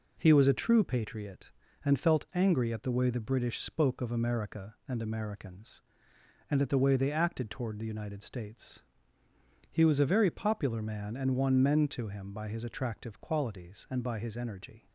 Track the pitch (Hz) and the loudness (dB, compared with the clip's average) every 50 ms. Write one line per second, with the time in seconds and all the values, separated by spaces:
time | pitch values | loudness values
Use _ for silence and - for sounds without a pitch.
0 | _ _ _ - - 160 156 143 135 135 131 - - - 233 233 196 - 127 123 | _ _ _ 2 4 6 8 8 8 6 4 2 2 4 4 4 4 2 0 -2
1 | 110 - - 110 104 98 92 - - - _ _ _ _ _ _ - 143 139 - | -2 -4 -6 -8 -8 -8 -12 -14 -18 -20 _ _ _ _ _ _ 2 2 2 4
2 | - 165 160 151 - _ - 180 185 196 175 131 120 117 117 107 - 131 120 123 | 4 4 4 4 0 _ 0 2 4 4 4 2 0 -2 -2 -2 -2 -2 0 2
3 | 127 127 120 120 107 117 135 131 120 123 - - - - _ - 156 131 - - | 2 2 0 -2 -2 0 0 0 0 0 -2 -4 -8 -6 _ 0 0 0 2 -2
4 | 127 113 120 117 117 120 120 117 107 - - 104 95 107 - _ _ - 127 113 | -4 -2 0 0 0 0 0 -2 -2 -4 -8 -10 -12 -12 -16 _ _ -6 -4 -4
5 | 113 110 113 113 110 104 101 - - 92 90 95 113 - - - _ _ _ _ | -2 -4 -2 -4 -4 -4 -6 -8 -12 -14 -14 -14 -16 -18 -20 -20 _ _ _ _
6 | _ _ _ _ _ _ _ _ _ _ 147 135 139 - 143 135 131 139 135 123 | _ _ _ _ _ _ _ _ _ _ 0 0 0 2 2 2 4 4 4 2
7 | 135 139 147 156 170 170 - - 123 107 - - 123 110 107 104 113 113 107 110 | 2 0 0 0 0 0 0 -4 -6 -6 -6 -6 -6 -6 -6 -6 -6 -6 -4 -4
8 | 107 104 101 98 - - - 127 110 104 113 - - - - - _ _ _ _ | -6 -6 -8 -10 -12 -8 -8 -8 -8 -8 -12 -16 -16 -18 -18 -20 _ _ _ _
9 | _ _ _ _ _ _ _ _ _ _ _ _ - _ _ - 165 160 147 135 | _ _ _ _ _ _ _ _ _ _ _ _ -20 _ _ 4 4 4 6 4
10 | 143 131 180 220 220 175 - - - 208 220 - 147 127 113 113 107 107 110 104 | 2 2 4 2 2 2 0 0 -2 -2 0 0 -2 -2 -2 -2 -4 -4 -4 -4
11 | 104 104 113 135 135 131 131 127 135 135 131 131 131 139 147 156 151 143 - - | -6 -6 -4 -2 0 0 2 2 2 4 4 4 4 4 4 4 2 2 0 -6
12 | 117 104 98 104 95 98 101 107 107 107 107 113 117 117 - - 131 120 107 - | -6 -6 -6 -8 -8 -8 -6 -6 -6 -4 -4 -4 -6 -8 -6 -4 -4 -4 -4 -6
13 | - 120 - - - - 160 156 139 117 92 95 87 87 101 - - _ 131 127 | -10 -12 -12 -12 -6 -2 -2 0 0 -2 -4 -8 -14 -14 -16 -16 -10 _ -4 -2
14 | 117 123 117 104 107 117 104 120 123 117 101 92 - - - 110 _ _ | -2 -2 -4 -2 -4 -4 -4 -4 -6 -6 -6 -8 -12 -14 -16 -20 _ _